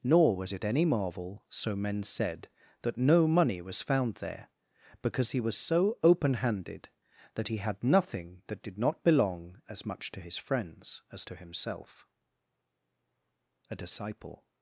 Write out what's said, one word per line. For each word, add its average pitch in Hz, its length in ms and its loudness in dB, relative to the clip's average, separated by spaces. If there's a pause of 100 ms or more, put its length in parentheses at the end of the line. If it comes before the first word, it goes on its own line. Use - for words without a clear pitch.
Nor 139 320 6
was 92 160 -4
it 95 140 -4
any 135 200 2
marvel, 98 640 -2
so - 260 -4
men 101 280 -2
said, 90 460 -2 (320)
that 120 160 -2
no 160 300 6
money 151 340 2
was 92 220 -6
found 131 320 0
there, 87 340 -8 (520)
because 117 300 0
he 131 80 0
was 113 180 0
so 180 440 0
open 165 340 6
handed 98 540 -4 (440)
that 110 140 -4
he 110 100 -2
had 101 260 -4
nothing 95 640 0
that 104 160 -8
did 95 160 -10
not 127 260 0
belong 92 640 2
as - 160 -6
much 98 280 -6
to - 80 -10
his 85 180 -8
friends 92 640 -6 (100)
as 98 140 -10
to - 120 -10
himself. - 680 -8 (1600)
A 104 60 -6
disciple 92 720 -8 (140)